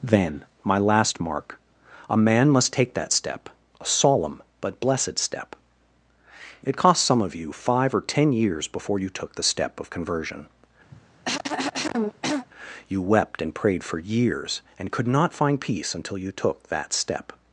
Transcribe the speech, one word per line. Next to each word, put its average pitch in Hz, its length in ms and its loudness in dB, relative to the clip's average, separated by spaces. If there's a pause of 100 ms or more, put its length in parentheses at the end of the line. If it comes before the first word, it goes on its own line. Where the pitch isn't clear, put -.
Then, 95 420 2 (180)
my 98 160 2
last 107 400 4
mark. 78 400 -6 (500)
A 107 80 2
man 110 320 6
must 131 240 4
take - 220 0
that 80 180 -4
step, - 360 -6 (300)
a - 60 -18
solemn 90 560 2 (180)
but 95 200 -6
blessed - 400 -2
step. - 360 -6 (1080)
It 135 140 -4
cost - 280 4
some 123 160 4
of 90 140 -4
you 82 160 -8
five 127 420 0
or 107 80 2
ten 147 320 2
years 101 340 0
before - 300 -4
you 92 120 -2
took - 260 -10
the - 80 -4
step - 360 -2
of 82 100 -10
conversion. 82 580 -6 (2500)
You 95 140 -2
wept 95 400 2
and 80 140 -4
prayed 95 280 0
for - 160 -6
years, 98 640 -2 (160)
and 92 120 -8
could 120 160 -2
not 143 280 2
find 143 260 2
peace - 320 -4
until 90 240 -8
you 92 140 -6
took - 380 -2
that 76 260 -4
step. - 380 -6 (200)